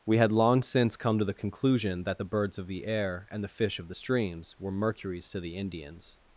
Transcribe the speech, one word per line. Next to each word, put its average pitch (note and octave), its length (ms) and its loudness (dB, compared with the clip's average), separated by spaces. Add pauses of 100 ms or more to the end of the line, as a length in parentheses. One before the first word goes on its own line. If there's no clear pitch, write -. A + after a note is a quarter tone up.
We A2 120 4
had A2+ 140 6
long A#2 320 6
since A#2+ 340 2
come A2 220 2
to G#2+ 60 2
the F#2+ 80 -2
conclusion G#2 680 0
that F#2+ 160 -2
the G2+ 60 -4
birds G2+ 340 -2
of F2+ 100 -8
the F#2 180 -6
air G2 440 -4
and G#2 140 -6
the G2 60 -8
fish G#2 300 -2
of E2+ 100 -12
the F2+ 60 -8
streams F#2 640 -2
were G2 120 -4
Mercuries G2 600 -2
to G2+ 80 -6
the E2+ 180 -6
Indians. E2+ 640 -10 (160)